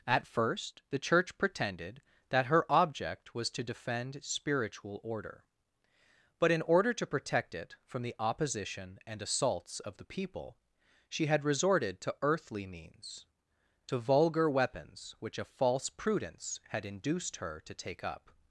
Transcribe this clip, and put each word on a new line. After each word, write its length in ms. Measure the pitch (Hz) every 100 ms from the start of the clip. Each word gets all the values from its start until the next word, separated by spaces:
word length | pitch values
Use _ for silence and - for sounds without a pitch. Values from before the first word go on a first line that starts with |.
| -
At 200 | 127 -
first 540 | - 113 196 - - _
the 100 | 135
Church 380 | - 175 185 -
pretended 640 | 196 - 110 90 85 123 _ _ _
that 180 | 131 123
her 220 | 160 -
object 640 | 147 175 - 82 95 -
was 140 | 120 117
to 120 | -
defend 600 | 120 117 - 120 127 139
spiritual 760 | - - - 143 107 - 104 101
order. 400 | 113 110 87 - _ _ _ _ _ _ _ _ _ _
But 120 | 165
in 120 | 165
order 280 | 160 170 226
to 140 | 226
protect 480 | 180 143 - 131 -
it 220 | 85 87 -
from 160 | _ 127
the 140 | 120 -
opposition 800 | 110 120 147 120 95 - 92 95
and 160 | - 104
assaults 580 | 101 - 131 90 - -
of 160 | 107 -
the 80 |
people, 520 | - - 190 - 65 - _ _ _ _ _
she 200 | - 151
had 160 | 151
resorted 580 | 147 139 185 185 107 92
to 140 | - -
earthly 440 | 143 160 - 107
means, 600 | 95 87 80 - - - - _ _ _ _ _ -
to 120 | 127
vulgar 500 | 117 135 165 156 160
weapons, 680 | 135 127 87 76 - - -
which 180 | 110 -
a 80 |
false 440 | 101 - 127 131 -
prudence 680 | - 214 196 87 - - - -
had 160 | 113
induced 500 | 101 101 135 175 -
her 260 | - 90 78
to 120 | -
take 300 | 98 104 87
up. 280 | 98 - _ _ _